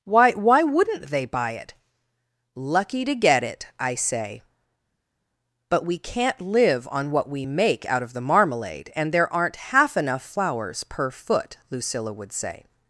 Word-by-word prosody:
Why 235 +4 +7
why 235 +8 +5
wouldn't 380 +7 +1
they 140 -2 -2
buy 120 -1 -3
it? 115 - -13 0.8
Lucky 185 - -1
to 285 +1 -1
get 130 - +5
it, 120 - -8
I 130 -1 -2
say." 110 -4 -2 1.3
"But 170 -1 +1
we 175 0 -2
can't 245 +6 -2
live 190 - +3
on 140 +1 -3
what 145 -2 -1
we 135 -1 -6
make 185 +12 0
out 125 -1 0
of 120 - -11
the 125 - -8
marmalade, 130 - +1
and 155 +1 -3
there 170 -1 +3
aren't 175 +6 -2
half 285 +3 +5
enough 130 -3 -1
flowers 165 - -4
per 135 -3 -4
foot 130 - -3
Lucilla 115 -3 -5
would 100 -1 -14
say. - - -6
150 Hz, 165 wpm, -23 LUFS, -, 1.3 s, Why